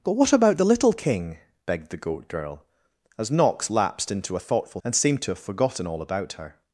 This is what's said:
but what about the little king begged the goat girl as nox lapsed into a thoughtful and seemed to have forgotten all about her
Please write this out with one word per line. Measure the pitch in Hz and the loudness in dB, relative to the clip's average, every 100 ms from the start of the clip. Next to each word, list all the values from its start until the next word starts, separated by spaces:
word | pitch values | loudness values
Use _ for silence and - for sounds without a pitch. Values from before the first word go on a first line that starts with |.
but | - | -2
what | 220 277 | 2 4
about | 269 220 175 | 6 6 4
the | |
little | 190 233 247 | 4 4 4
king | - 156 101 85 80 _ _ | 2 -2 -2 -4 -10 _ _
begged | - 87 78 | -4 -4 -4
the | 80 | -8
goat | 82 78 - | -6 -6 -6
girl | 85 76 73 _ _ _ _ _ - | -8 -8 -10 _ _ _ _ _ -10
as | 110 | -2
nox | 156 139 - - | 4 4 2 -2
lapsed | 110 98 - - | 0 0 -2 -6
into | 101 - | -6 -4
a | 90 | -6
thoughtful | - 117 - 95 | -2 -2 -2 -8
and | 120 | -4
seemed | - 143 135 | 0 0 0
to | - | -4
have | 92 | -8
forgotten | - 98 131 - 90 | -8 -2 -2 0 -8
all | 80 | -8
about | 80 95 92 | -6 -6 -6
her | - 76 _ _ | -12 -16 _ _